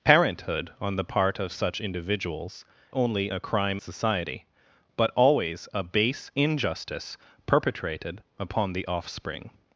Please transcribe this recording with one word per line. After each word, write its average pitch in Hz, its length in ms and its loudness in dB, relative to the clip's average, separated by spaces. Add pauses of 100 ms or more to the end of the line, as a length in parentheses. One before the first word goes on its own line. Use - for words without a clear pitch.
Parenthood 92 680 4 (100)
on 101 140 -2
the 95 80 0
part 95 340 2
of 95 140 -4
such - 280 -2
individuals 90 840 -4 (300)
only 110 340 0
a 95 120 -4
crime 98 400 0
society, 90 680 -2 (500)
but 113 180 2
always 123 580 4
a 98 120 -2
base 107 500 0
injustice 127 840 -2 (300)
perpetrated 90 720 0 (180)
upon 98 340 -2
the 92 140 -2
offspring. - 640 -6 (240)